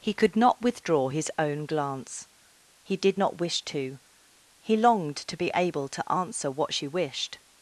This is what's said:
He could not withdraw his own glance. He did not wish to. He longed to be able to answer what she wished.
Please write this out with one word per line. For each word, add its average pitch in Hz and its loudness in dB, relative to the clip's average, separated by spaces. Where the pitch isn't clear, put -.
He 214 0
could 208 4
not 233 4
withdraw 156 2
his 151 -2
own 151 0
glance. 139 -4
He 190 -2
did 190 2
not 180 0
wish 170 -2
to. 135 -6
He 220 2
longed 214 4
to - -10
be 175 -2
able 156 0
to - -6
answer 160 -2
what 139 -2
she - -4
wished. 147 -6